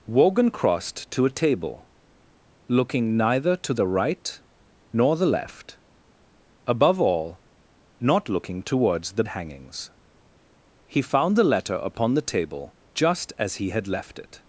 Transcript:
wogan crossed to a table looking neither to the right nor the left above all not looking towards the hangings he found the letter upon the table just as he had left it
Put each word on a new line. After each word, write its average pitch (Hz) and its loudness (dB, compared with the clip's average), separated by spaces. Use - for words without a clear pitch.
wogan 190 4
crossed - -2
to 127 2
a 135 2
table 110 -2
looking 123 0
neither 131 2
to - -6
the 110 0
right 95 -4
nor 127 2
the 170 0
left - -4
above 143 4
all 90 0
not 151 2
looking 92 -4
towards 92 0
the 110 0
hangings 69 -12
he - -2
found 160 2
the 226 4
letter 104 0
upon 117 -2
the 147 2
table 73 -6
just - 0
as 104 -4
he 98 -4
had 98 -4
left - -8
it - -20